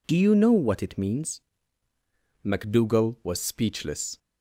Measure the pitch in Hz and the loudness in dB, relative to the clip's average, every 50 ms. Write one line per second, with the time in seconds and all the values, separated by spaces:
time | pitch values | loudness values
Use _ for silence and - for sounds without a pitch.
0 | _ - 156 175 190 208 214 208 214 233 240 208 143 110 95 - 101 - - - | _ 0 0 2 4 4 4 4 6 4 4 4 4 0 0 -2 -4 -6 -4 -4
1 | 95 98 110 143 156 - - - _ _ _ _ _ _ _ _ _ _ _ _ | -2 -2 -2 -4 -6 -8 -12 -14 _ _ _ _ _ _ _ _ _ _ _ _
2 | _ _ _ _ _ _ _ _ _ 98 98 95 - 104 107 117 117 107 113 110 | _ _ _ _ _ _ _ _ _ -4 -4 -2 -4 2 2 2 2 4 2 2
3 | 113 113 120 _ _ 87 90 - - - - - 120 104 - - - 78 73 - | 2 0 -4 _ _ -8 -6 -6 -6 -8 -4 -2 -4 -4 -4 -6 -8 -8 -8 -8
4 | - - - _ _ _ _ _ | -8 -10 -12 _ _ _ _ _